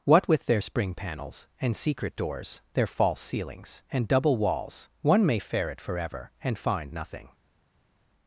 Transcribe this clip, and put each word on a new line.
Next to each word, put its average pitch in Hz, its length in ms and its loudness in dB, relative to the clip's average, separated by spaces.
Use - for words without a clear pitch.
What 156 240 6
with - 200 2
their 110 140 4
spring 98 360 -2
panels, 76 520 -8
and 120 140 0
secret 135 400 -2
doors, 73 460 -4
their 123 140 2
false - 340 0
ceilings, 92 680 -6
and 120 160 0
double 135 300 4
walls, 87 520 -2
one 196 240 6
may 120 140 4
ferret 85 420 -4
forever, 82 500 -6
and 120 140 -2
find 80 360 -4
nothing." - 360 -10